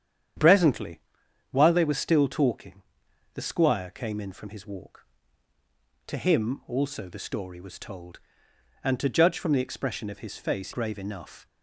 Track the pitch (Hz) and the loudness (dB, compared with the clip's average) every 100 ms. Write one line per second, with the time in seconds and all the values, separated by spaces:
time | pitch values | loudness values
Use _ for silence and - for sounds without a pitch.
0 | _ _ _ - 156 190 165 - 95 85 | _ _ _ 4 6 8 6 4 -8 -10
1 | _ _ _ _ _ 131 160 175 156 139 | _ _ _ _ _ 4 6 6 2 0
2 | - 160 139 - 135 - - 101 _ _ | 2 4 4 2 0 0 -12 -20 _ _
3 | _ _ _ - - - 160 107 90 - | _ _ _ -12 -8 2 2 2 -4 -8
4 | 113 104 101 90 104 104 104 95 - - | -6 -4 -6 -10 -12 -12 -10 -12 -12 -20
5 | _ _ _ _ _ _ _ _ _ _ | _ _ _ _ _ _ _ _ _ _
6 | - 131 175 143 107 135 - 123 143 - | -8 -4 2 2 2 -4 -4 -2 -2 -4
7 | 92 92 - 117 92 87 92 - - 95 | -10 -10 -6 -6 -6 -10 -12 -14 -12 -12
8 | 87 - _ _ _ _ _ _ 135 131 | -12 -18 _ _ _ _ _ _ -2 0
9 | 139 139 175 - 165 139 127 - 127 - | 0 4 4 2 0 0 -2 -4 -6 -6
10 | 104 101 110 - - 110 92 - 110 104 | -10 -8 -10 -8 -6 -4 -6 -4 -4 -4
11 | 98 98 78 - _ _ | -8 -8 -12 -20 _ _